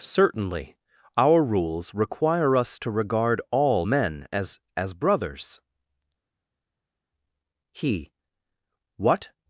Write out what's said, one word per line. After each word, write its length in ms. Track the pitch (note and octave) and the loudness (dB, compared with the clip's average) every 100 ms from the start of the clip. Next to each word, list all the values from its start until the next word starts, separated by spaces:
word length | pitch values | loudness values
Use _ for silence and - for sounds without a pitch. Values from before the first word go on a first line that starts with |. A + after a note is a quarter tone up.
"Certainly. 760 | - - F#3+ A2 G2 F2 C#2+ _ _ _ _ | -2 2 2 2 -4 -6 -8 _ _ _ _
Our 280 | - C3+ E3 | 2 4 6
rules 500 | C#3 G#2 E2 E2 F2 | 4 2 0 -4 -6
require 600 | G2+ G#2+ - D#3 E3+ C#3+ | -4 -4 0 0 2 2
us 240 | C3 A#2+ - | 2 0 -6
to 100 | B2 | -4
regard 500 | G#2+ G#2 A2 A#2 A#2 - | -4 0 0 2 0 0
all 340 | B2+ D3 G#2 | 0 2 2
men 440 | F2+ C#3 F#2+ D2+ - | 2 0 -2 -6 -6
as 300 | G2+ F#2+ - _ - | -6 -6 -8 _ -6
as 160 | F#2+ | -6
brothers." 680 | F2+ E3+ G3+ F2 C#2+ - - _ _ _ _ _ _ _ _ _ _ _ _ _ _ _ _ _ _ _ _ _ | -4 -2 0 -2 -8 -10 -10 _ _ _ _ _ _ _ _ _ _ _ _ _ _ _ _ _ _ _ _ _
"He! 420 | - D3 F#2+ D2 _ _ _ _ _ _ _ _ - | -6 -2 -2 -6 _ _ _ _ _ _ _ _ -2
What?" 360 | G#2 F#3+ - _ | 0 0 -2 _